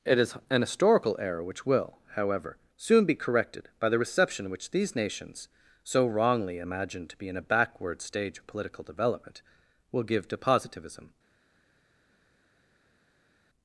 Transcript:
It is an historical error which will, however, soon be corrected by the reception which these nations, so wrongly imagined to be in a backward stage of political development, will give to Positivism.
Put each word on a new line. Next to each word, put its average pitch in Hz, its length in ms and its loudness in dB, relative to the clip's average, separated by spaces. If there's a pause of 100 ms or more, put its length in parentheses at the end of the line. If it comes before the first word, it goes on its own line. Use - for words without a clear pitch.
It 131 140 6
is 120 180 2 (140)
an 127 120 4
historical 175 580 4
error 87 240 -4
which 92 240 -8
will, 127 320 0 (160)
however, 98 420 -2 (180)
soon 220 300 6
be 151 80 2
corrected - 560 -2 (100)
by 113 100 2
the 117 100 4
reception 117 500 0
which - 220 -8
these 196 240 -2
nations, - 520 -6 (360)
so 127 240 2
wrongly 110 500 0
imagined 90 540 -6
to - 60 -18
be 98 120 -8
in 92 80 -6
a 90 40 -4
backward 104 600 0
stage 101 380 -6
of - 80 -20
political - 360 -8
development, 101 580 -4 (500)
will 127 120 -2
give 107 260 0
to 107 80 -4
Positivism. - 760 -2 (2500)